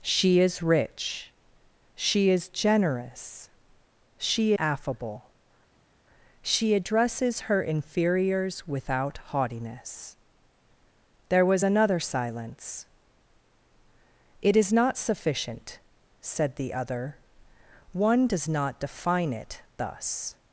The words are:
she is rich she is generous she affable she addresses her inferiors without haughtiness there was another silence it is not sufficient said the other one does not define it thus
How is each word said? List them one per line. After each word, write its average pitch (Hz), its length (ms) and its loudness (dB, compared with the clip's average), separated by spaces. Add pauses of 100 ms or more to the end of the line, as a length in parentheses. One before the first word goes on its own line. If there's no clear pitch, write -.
she 180 380 4
is 180 240 2
rich - 680 0 (600)
she 196 380 2
is 180 180 0
generous 160 1000 0 (680)
she 220 420 0
affable 131 720 -4 (1160)
she 214 320 0
addresses 226 760 0
her 196 120 2
inferiors 185 1040 -2
without 139 500 -4 (120)
haughtiness 120 880 -6 (1120)
there 185 160 6
was 190 200 4
another 202 380 4
silence 117 880 -8 (1500)
it 196 160 4
is 208 160 4
not 233 240 4
sufficient - 840 -4 (420)
said - 360 -4
the 131 160 -6
other 127 440 -6 (760)
one 226 340 4
does 185 220 -2
not 143 320 -2
define 127 520 -2
it - 280 -10 (160)
thus - 580 -8 (180)